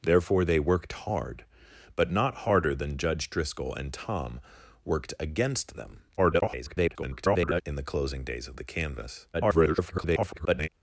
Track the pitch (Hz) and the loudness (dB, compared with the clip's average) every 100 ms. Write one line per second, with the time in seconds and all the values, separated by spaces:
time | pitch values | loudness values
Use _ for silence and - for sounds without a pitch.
0 | - 90 85 95 85 80 76 90 - - | 6 4 6 2 4 4 4 2 0 -10
1 | - 98 - - - _ - - - - | -4 -4 -4 -10 -18 _ -20 -20 -10 -2
2 | 85 95 127 - - 98 78 67 71 71 | 2 2 0 0 2 4 4 -2 -4 -2
3 | 82 80 - 87 78 - 65 - 67 - | -2 -2 -4 -4 -4 -4 -6 -6 -8 -8
4 | - 95 60 60 - - - - - 82 | -6 -4 -6 -10 -16 -20 -20 -16 -2 -2
5 | - - 78 76 127 131 - - 53 - | -2 -6 -4 0 0 -2 -6 -12 -14 -16
6 | _ - 90 80 - 65 62 - 85 - | _ 4 4 6 2 -2 -6 2 2 2
7 | 65 67 - - 73 65 - 71 69 76 | -8 0 2 4 4 0 -2 -6 -4 -2
8 | 69 67 64 60 62 64 - 85 78 62 | -2 -4 -8 -8 -10 -12 -8 -6 -4 -6
9 | 55 - - 85 110 82 80 80 90 - | -10 -14 -6 0 4 6 4 2 -2 -4
10 | 82 82 - - 82 90 78 _ | 0 0 0 -2 -2 0 -2 _